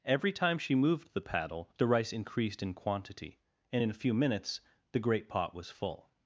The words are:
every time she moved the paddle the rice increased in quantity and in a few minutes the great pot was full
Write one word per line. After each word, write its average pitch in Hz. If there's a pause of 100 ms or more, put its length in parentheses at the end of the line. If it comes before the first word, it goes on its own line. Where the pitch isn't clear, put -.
every 143
time 175
she -
moved 147
the -
paddle 82
the 123
rice 117
increased 110
in 92
quantity - (320)
and 123
in 113
a 107
few 123
minutes 117 (320)
the 123
great 110
pot 87
was 87
full - (140)